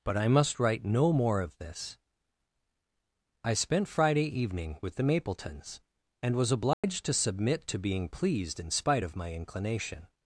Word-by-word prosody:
But 100 - -1
I 105 +1 +2
must 145 +4 +5
write 115 -2 +2
no 125 +12 +4
more 115 -8 +3
of 90 - -8
this.... - - -10 1.5
I 115 0 +1
spent 165 - +2
Friday 155 -1 +3
evening 90 - -4
with 95 - -8
the 130 - 0
Mapletons, 100 - -2 0.4
and 120 0 0
was 125 -1 +2
obliged 150 - 0
to 145 - 0
submit 115 +6 +1
to - - -3
being 95 -2 -3
pleased 100 - -2
in 80 -2 -10
spite 140 - +2
of 85 -3 -7
my 85 -2 -7
inclination. 95 +1 -6
115 Hz, 165 wpm, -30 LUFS, 95-145 Hz, 1.5 s, must